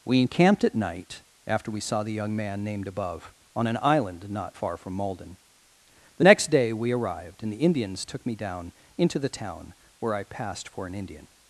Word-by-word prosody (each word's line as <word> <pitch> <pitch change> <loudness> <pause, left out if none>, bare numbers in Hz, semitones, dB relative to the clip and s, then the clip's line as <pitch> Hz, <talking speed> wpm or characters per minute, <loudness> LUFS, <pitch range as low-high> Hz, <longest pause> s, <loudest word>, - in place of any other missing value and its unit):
We 130 +2 +4
encamped 175 - +5
at 230 - +4
night, 90 -5 -5 0.2
after 110 +1 -2
we 105 -1 -6
saw 105 +1 -1
the 110 0 -6
young 105 0 -4
man 100 -2 -4
named 105 -2 -5
above, 90 -4 -7 0.2
on 115 +1 +1
an 115 +1 -1
island 105 - +2
not 105 +1 -7
far - - -4
from 95 - -11
Malden. 95 -2 -7 0.8
The - - +4
next 195 -4 +10
day 125 -7 +4
we 115 +2 -1
arrived, 110 -5 -4
and 110 -1 -4
the 105 - -10
Indians 120 - +1
took 135 - -11
me 120 -2 -3
down 90 -4 -8 0.3
into 175 -1 +3
the 140 -3 -2
town, - - -11 0.3
where - - -1
I - - -4
passed - - -8
for 95 - -10
an 90 - -10
Indian. 100 -2 -11
105 Hz, 205 wpm, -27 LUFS, 95-125 Hz, 0.8 s, next